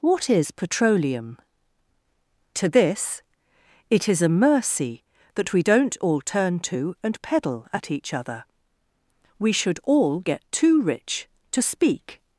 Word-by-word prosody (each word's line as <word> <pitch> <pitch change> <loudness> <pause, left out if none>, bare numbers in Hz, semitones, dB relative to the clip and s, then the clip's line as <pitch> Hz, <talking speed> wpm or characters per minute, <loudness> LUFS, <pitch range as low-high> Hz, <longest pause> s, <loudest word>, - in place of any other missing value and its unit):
What 330 -4 +2
is 165 -10 +3
petroleum 145 - 0 1.2
to - - +1
this? - - +2 0.7
It 215 -1 +3
is 175 -4 +3
a 170 - +5
mercy 175 - +2 0.3
that 200 -3 -3
we 180 - +4
don't 225 +7 +4
all 160 -6 0
turn 185 +3 -1
to 170 +1 -4
and 220 +1 -4
peddle 205 - -3
at 200 -4 -6
each 145 - -5
other; 120 -5 -8 0.9
we 220 +1 +1
should 185 -4 0
all 260 - +2
get 165 -6 -3
too 320 -1 +5
rich - - -4 0.2
to 255 - +1
speak! 310 +3 -1
190 Hz, 135 wpm, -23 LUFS, 150-250 Hz, 1.2 s, a